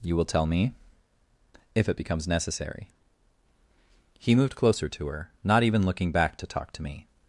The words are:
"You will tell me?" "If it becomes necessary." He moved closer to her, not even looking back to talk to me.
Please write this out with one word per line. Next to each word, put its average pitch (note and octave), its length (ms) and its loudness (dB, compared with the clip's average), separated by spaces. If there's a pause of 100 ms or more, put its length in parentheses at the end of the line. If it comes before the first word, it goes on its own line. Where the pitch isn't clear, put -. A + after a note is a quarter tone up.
"You E2+ 140 -2
will E2 100 2
tell D#2+ 200 0
me?" F2 280 0 (1000)
"If A2 120 2
it - 100 -2
becomes E2 300 -6
necessary." - 640 -6 (1300)
He A#2 160 4
moved C3 200 2
closer G#2+ 340 2
to - 180 -8
her, D2 240 -10 (120)
not A2 200 4
even A2 220 4
looking F2+ 260 0
back E2 260 2
to - 100 -12
talk - 260 -8
to - 100 -12
me. D2 280 -12 (180)